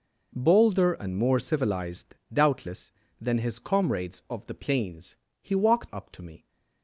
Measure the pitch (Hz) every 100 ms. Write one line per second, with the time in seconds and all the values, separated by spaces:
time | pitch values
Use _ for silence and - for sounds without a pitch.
0 | _ _ _ 131 139 196 226 185 180 -
1 | 98 92 123 127 - 147 120 92 87 90
2 | - - _ 120 151 135 90 92 - _
3 | _ _ 117 120 117 110 - 196 180 95
4 | 92 - _ 113 - - - 139 98 82
5 | - - _ _ - 190 214 233 - 98
6 | - - 87 78 _ _ _ _